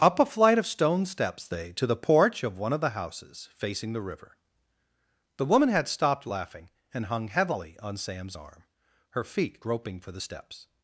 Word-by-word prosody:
Up - - +7
a 290 - +9
flight 225 -1 +6
of 225 - +3
stone 185 -4 +2
steps 190 0 -4
they 85 0 -7
to 130 +9 0
the 120 -2 +1
porch 160 - +5
of 110 -7 -4
one 105 +7 -2
of 150 - -1
the 155 -3 -1
houses - - -10
facing 105 +2 -5
the 115 - -4
river. 95 -2 -12 1.0
The 135 - -1
woman 265 - +6
had 210 - +2
stopped 140 -2 +1
laughing 95 -3 -8 0.2
and 120 -4 -5
hung 115 0 -4
heavily 105 - -1
on 100 -1 -7
Sam's 95 -2 -8
arm, 85 - -17 0.5
her - - -4
feet - - -3
groping 115 -4 -5
for 95 +1 -15
the 95 +1 -10
steps. - - -11
115 Hz, 195 wpm, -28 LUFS, 100-165 Hz, 1.0 s, a